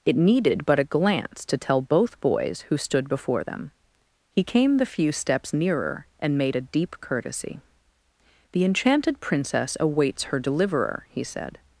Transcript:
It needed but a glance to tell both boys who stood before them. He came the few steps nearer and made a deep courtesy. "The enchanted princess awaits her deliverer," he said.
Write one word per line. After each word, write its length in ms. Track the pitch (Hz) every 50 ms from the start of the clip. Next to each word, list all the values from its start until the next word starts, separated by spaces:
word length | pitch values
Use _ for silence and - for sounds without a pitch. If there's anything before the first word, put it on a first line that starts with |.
| _
It 100 | 160 131
needed 500 | 131 170 190 233 262 220 139 - - 147
but 140 | - 147 143
a 40 | 139
glance 600 | - - 151 180 202 196 131 - - - - -
to 120 | - -
tell 240 | 127 - - 135 135
both 380 | 131 - 147 170 233 240 - _
boys 420 | - 143 - 110 - 69 - - - -
who 80 | 151
stood 300 | 143 - - - 135 135
before 360 | 139 139 135 - - 123 95 -
them. 280 | - - - - 151 _ _ _ _ _ _ _ _ _ _ _ _ _
He 100 | 196 185
came 340 | - - 240 262 277 285
the 80 | 262 262
few 260 | - - - 160 151
steps 420 | 151 - - - 131 135 - - -
nearer 540 | 151 165 190 170 135 85 76 - - - _ _ _
and 180 | - 151 143
made 180 | 139 139 135 131
a 60 | 127
deep 360 | 127 - - 151 170 - - -
courtesy. 580 | - - 135 120 - - - - - - - 139 _ _ _ _ _ _ _ _ _ _ _ _ _ _ _ _ _ _
"The 140 | - 180 180
enchanted 540 | 185 190 - - 254 277 302 277 330 285 -
princess 580 | - - - 143 139 - - 120 123 - - -
awaits 440 | - 156 147 151 147 135 - - -
her 140 | - - 135
deliverer," 680 | 123 139 139 156 190 202 170 135 98 57 - - - _
he 140 | - 127 -
said. 360 | - - - 78 67 - - _ _ _ _